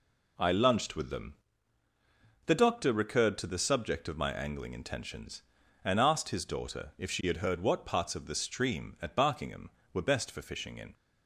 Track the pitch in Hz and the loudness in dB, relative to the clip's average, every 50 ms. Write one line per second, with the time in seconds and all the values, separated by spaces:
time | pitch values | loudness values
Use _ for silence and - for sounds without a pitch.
0 | _ _ _ _ _ _ _ - 90 87 90 98 120 127 120 101 - - - 80 | _ _ _ _ _ _ _ 0 2 4 4 6 6 6 6 4 0 -4 -6 -6
1 | 71 64 69 60 52 - - _ _ _ _ _ _ _ _ _ _ _ _ _ | -4 -4 -6 -8 -8 -10 -16 _ _ _ _ _ _ _ _ _ _ _ _ _
2 | _ _ _ _ _ _ _ _ _ - 160 156 233 233 233 - - 139 113 107 | _ _ _ _ _ _ _ _ _ 2 6 6 6 4 4 4 2 2 4 4
3 | 104 - - 127 113 107 95 - - 87 90 85 - - 139 123 107 - 78 - | 2 4 4 6 6 6 4 0 -6 -4 -2 -2 2 2 2 2 2 -2 -2 -2
4 | - - 76 78 76 73 - - 71 73 73 69 62 60 60 60 62 - - 60 | -2 -6 -2 0 -2 -2 0 -2 -4 -4 -4 -6 -6 -8 -8 -10 -8 -8 -8 -8
5 | - - - 55 55 - - - _ _ _ _ _ _ _ _ - 95 95 107 | -8 -10 -12 -12 -12 -12 -14 -16 _ _ _ _ _ _ _ _ -2 0 2 4
6 | 123 147 156 147 - - 101 90 78 - 78 65 62 62 - 67 - 76 - - | 4 4 4 2 -2 -4 -4 -4 -4 -4 -4 -6 -6 -6 -8 -8 -10 -10 -10 -8
7 | 87 - - - - 87 82 80 98 95 90 85 92 120 180 - - - - 92 | -6 -4 -4 0 0 0 0 0 0 -2 -2 0 0 0 0 0 -4 -2 -2 -2
8 | 85 - - 80 67 - 76 - - - - - 123 131 107 71 57 52 - _ | -2 -2 -6 -8 -6 -6 -4 -4 -4 -6 -2 -2 -2 0 0 -4 -6 -10 -10 _
9 | - - - - 135 151 131 - - 62 50 50 - - _ _ _ _ _ 95 | -10 -4 2 2 2 2 2 -2 -8 -10 -8 -12 -14 -16 _ _ _ _ _ -2
10 | 85 - 143 135 - - - - - - - - - - 58 58 - - - _ | 2 2 2 2 0 -6 -8 -12 -10 -8 -10 -10 -10 -10 -10 -12 -12 -14 -16 _
11 | _ _ _ _ _ | _ _ _ _ _